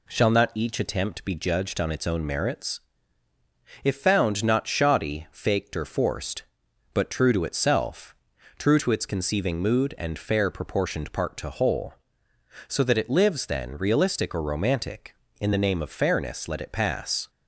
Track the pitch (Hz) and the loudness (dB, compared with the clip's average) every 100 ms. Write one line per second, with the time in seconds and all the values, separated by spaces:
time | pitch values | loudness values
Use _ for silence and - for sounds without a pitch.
0 | _ - 113 113 117 110 120 - 101 95 | _ 2 4 6 4 0 -2 -2 -2 0
1 | 101 - - 82 90 85 95 - 80 78 | -2 -4 -6 -2 0 0 0 -2 -2 -2
2 | 87 82 73 71 101 151 - - _ _ | -2 -2 -2 -2 -2 -4 -8 -10 _ _
3 | _ _ _ _ _ _ _ - 139 - | _ _ _ _ _ _ _ -2 -2 2
4 | 185 196 117 101 110 110 - - 143 120 | 4 4 4 2 2 2 0 2 2 2
5 | 76 76 78 - - 101 - 85 76 - | 0 -8 -10 -4 0 0 -2 -6 -4 0
6 | 113 60 - - _ _ _ _ _ 104 | 0 -2 -8 -10 _ _ _ _ _ -2
7 | 92 - 127 104 82 - 143 123 58 - | -2 2 4 4 0 0 2 2 0 -8
8 | - _ _ _ - _ 143 151 127 110 | -20 _ _ _ -20 _ 2 4 4 0
9 | - 98 - 104 92 85 98 123 139 - | -2 -4 -2 0 0 0 2 2 0 -4
10 | 82 80 - 107 98 - 90 98 92 80 | -6 -6 -2 0 0 -2 -4 -2 -2 -4
11 | 71 - 87 - 78 - 127 71 - - | -6 -4 -4 -6 -10 0 0 0 -6 -14
12 | _ _ _ _ _ - - - 127 110 | _ _ _ _ _ -20 -8 -2 2 2
13 | 107 143 208 151 - 69 62 71 95 117 | 2 2 2 0 -4 -4 -4 -2 2 2
14 | 190 - 95 85 76 73 107 131 104 104 | 2 0 -2 -2 -2 0 0 0 -4 -10
15 | - _ _ _ 104 101 101 90 78 - | -18 _ _ _ 0 2 2 0 -4 -2
16 | 151 151 65 - - 78 - - 104 95 | 0 0 -2 -8 -8 -6 -6 -2 -2 -2
17 | - - - _ | -6 -8 -8 _